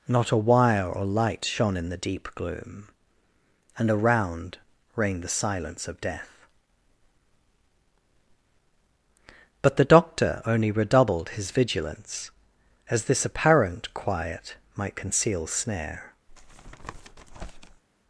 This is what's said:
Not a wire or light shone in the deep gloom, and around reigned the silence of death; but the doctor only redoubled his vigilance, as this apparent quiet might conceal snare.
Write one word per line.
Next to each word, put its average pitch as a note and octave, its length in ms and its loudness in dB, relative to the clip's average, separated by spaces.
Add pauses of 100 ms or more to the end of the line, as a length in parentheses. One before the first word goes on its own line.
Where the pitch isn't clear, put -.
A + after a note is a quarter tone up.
Not A#2+ 240 2
a B2 60 4
wire A2 500 4
or G2 180 -4
light G2+ 400 -2
shone G#2 320 0
in E2+ 120 -4
the F2+ 80 -6
deep F#2 380 -6
gloom, F#2+ 540 -10 (880)
and A2+ 120 2
around G#2 680 0 (380)
reigned G2 260 -2
the E2+ 60 -10
silence F2+ 600 -6
of D#2+ 140 -12
death; - 460 -10 (3250)
but - 160 2
the C#3+ 80 4
doctor B2 600 4
only A2+ 260 2
redoubled G#2 600 2
his G2 200 -8
vigilance, - 800 -4 (580)
as A2+ 160 0
this - 200 0
apparent B2+ 680 2
quiet E2 640 -6 (200)
might G2+ 200 -6
conceal F#2+ 500 -4
snare. E2 680 -8 (1900)